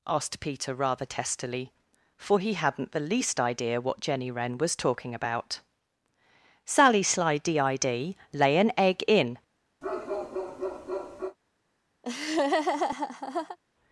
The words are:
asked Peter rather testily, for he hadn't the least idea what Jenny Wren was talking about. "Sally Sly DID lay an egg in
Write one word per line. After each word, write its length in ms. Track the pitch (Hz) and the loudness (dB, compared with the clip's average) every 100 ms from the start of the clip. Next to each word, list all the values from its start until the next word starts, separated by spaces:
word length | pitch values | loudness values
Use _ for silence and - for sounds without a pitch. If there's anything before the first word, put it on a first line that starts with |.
| - | 0
asked 320 | 156 - - | -2 -2 -8
Peter 340 | 156 135 - | -8 -6 -6
rather 320 | 127 135 127 | -2 -2 -2
testily, 640 | 131 - 127 - 123 123 131 _ _ _ _ _ | -4 -6 -4 -6 -4 -6 -8 _ _ _ _ _
for 220 | - 202 | 0 2
he 140 | 202 | 2
hadn't 380 | 180 151 - 135 | 2 0 0 -4
the 80 | 160 | -4
least 400 | 147 240 - - | 0 0 0 0
idea 420 | 123 120 117 120 | 0 0 -2 0
what 200 | 127 - | -2 -4
Jenny 300 | - 135 127 | -2 -2 -2
Wren 260 | 120 120 123 | -4 -4 -2
was 180 | 165 | -2
talking 380 | - 147 123 123 | 0 0 0 -4
about. 480 | 117 117 117 - - _ _ _ _ _ _ _ _ _ _ | -6 -4 -4 -6 -12 _ _ _ _ _ _ _ _ _ _
"Sally 380 | - - 269 214 | -2 6 6 6
Sly 340 | 185 - 165 147 | 2 2 2 2
DID 800 | 170 156 135 135 139 120 151 190 - | 2 2 2 2 0 -2 -4 -8 -12
lay 240 | 143 139 156 | 4 6 6
an 140 | 214 - | 4 4
egg 260 | 190 180 - | 2 2 4
in 300 | 208 123 123 _ _ _ _ - - - 202 - - - 180 185 - - 190 - - 381 - _ _ _ _ _ _ - 247 302 320 277 320 294 294 330 254 294 247 269 302 311 359 _ _ _ | 4 4 -4 _ _ _ _ -6 -6 -4 -6 -6 -8 -8 -6 -8 -8 -8 -8 -8 -10 -10 -10 _ _ _ _ _ _ -10 -8 -4 0 2 2 0 0 -2 -2 -6 -8 -6 -6 -6 -14 _ _ _